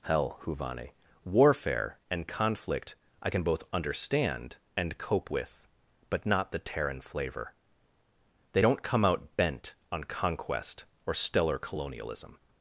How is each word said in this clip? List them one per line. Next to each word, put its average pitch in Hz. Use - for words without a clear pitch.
Hell, 76
Huvane, 64
warfare 92
and 87
conflict -
I -
can 92
both 80
understand 76
and 87
cope -
with, -
but -
not 95
the 85
Terran 69
flavor. 67
They 95
don't 113
come 113
out -
bent 78
on 82
conquest -
or -
stellar 80
colonialism. 58